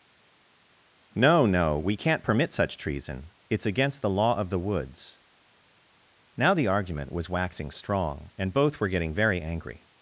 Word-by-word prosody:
No, 145 - +7
no, 90 -7 +3
we 100 +7 -1
can't 160 +7 +1
permit - - +2
such - - 0
treason. 70 +1 -7 0.2
It's 110 - -1
against 135 +7 +1
the 105 - 0
law 105 +4 +2
of 105 -3 -3
the 95 - -1
woods." 95 -2 -5 1.2
Now - - +5
the - - +2
argument 90 -8 -2
was 85 -1 -5
waxing 90 -5 -3
strong, 85 -3 -4
and 95 -1 -3
both 145 +1 +2
were 105 - +1
getting 85 -4 -2
very 95 0 +2
angry. 80 +1 -9
95 Hz, 155 wpm, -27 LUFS, 80-105 Hz, 1.2 s, No